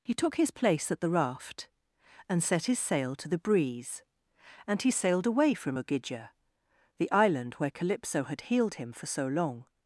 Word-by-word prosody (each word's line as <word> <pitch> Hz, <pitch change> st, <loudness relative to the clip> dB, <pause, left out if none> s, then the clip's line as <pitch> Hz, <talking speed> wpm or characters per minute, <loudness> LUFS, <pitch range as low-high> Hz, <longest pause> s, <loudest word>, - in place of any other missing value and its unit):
He 235 Hz, -, -1 dB
took 320 Hz, +5 st, 0 dB
his 320 Hz, -3 st, +3 dB
place 195 Hz, -, +1 dB
at -, -, -3 dB
the 170 Hz, -, +1 dB
raft 150 Hz, -7 st, -2 dB, 0.6 s
and 175 Hz, -3 st, +1 dB
set 170 Hz, -2 st, +2 dB
his 250 Hz, -1 st, +1 dB
sail 135 Hz, -2 st, 0 dB
to -, -, -11 dB
the 180 Hz, -, 0 dB
breeze 155 Hz, -, 0 dB, 0.6 s
and 205 Hz, 0 st, 0 dB
he 260 Hz, -1 st, +4 dB
sailed 185 Hz, -3 st, +2 dB
away 280 Hz, +4 st, +4 dB
from 140 Hz, -10 st, -5 dB
Ogygia, 125 Hz, -3 st, -5 dB, 0.7 s
the -, -, -1 dB
island 165 Hz, -, +4 dB
where 145 Hz, -2 st, -2 dB
Calypso 170 Hz, -5 st, -2 dB
had 145 Hz, +1 st, -8 dB
healed 240 Hz, -4 st, +1 dB
him 120 Hz, -5 st, -10 dB
for -, -, -13 dB
so 140 Hz, -2 st, -2 dB
long. 135 Hz, -4 st, -2 dB
170 Hz, 185 wpm, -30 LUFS, 135-215 Hz, 0.7 s, he